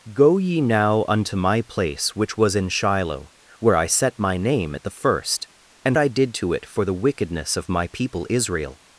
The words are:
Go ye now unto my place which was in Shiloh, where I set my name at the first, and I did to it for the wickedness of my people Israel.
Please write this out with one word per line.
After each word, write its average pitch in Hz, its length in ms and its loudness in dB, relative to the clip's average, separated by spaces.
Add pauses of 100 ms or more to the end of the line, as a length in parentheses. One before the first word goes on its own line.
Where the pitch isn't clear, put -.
(120)
Go 151 260 6
ye 180 220 0
now 107 460 4
unto 104 300 0
my 95 240 2
place - 540 -4
which 104 200 -2
was 104 200 2
in 95 140 0
Shiloh, 90 640 -2 (280)
where 110 160 4
I 82 100 2
set - 320 0
my 95 180 0
name 92 380 -2
at 69 100 -10
the - 60 -6
first, - 580 -2 (380)
and 127 120 2
I 147 120 2
did 123 260 0
to 90 160 -2
it - 140 -2
for - 180 -4
the 95 100 0
wickedness 90 640 -2
of 90 140 -6
my 87 180 -2
people 90 420 -6
Israel. 87 520 -4 (180)